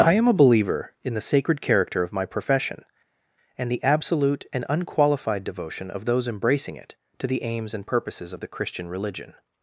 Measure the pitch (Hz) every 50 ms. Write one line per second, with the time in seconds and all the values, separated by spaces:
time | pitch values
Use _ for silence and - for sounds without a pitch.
0 | - 170 180 214 233 247 214 170 147 127 120 110 104 95 82 73 - - _ _
1 | _ 127 117 107 - - - 139 139 - 160 143 - - 117 101 90 - - 92
2 | 87 87 101 95 95 - - 107 - - 139 131 - - - - - _ _ _
3 | _ _ _ _ _ _ _ _ _ _ _ - 127 120 123 120 - 131 151 156
4 | - - 170 151 143 139 143 139 - - - 127 - - 147 170 180 - - -
5 | 147 147 147 139 - - 104 101 95 98 92 92 85 78 - - 95 92 87 98
6 | 107 120 120 127 120 120 107 101 110 117 143 139 - - 80 62 50 - - _
7 | _ _ _ _ - 123 131 120 - 117 117 113 110 107 - 101 101 - 127 120
8 | - - - - 87 85 92 - - - - - 104 - - - 87 87 90 95
9 | 104 104 95 - 65 - - _ _ _ _ _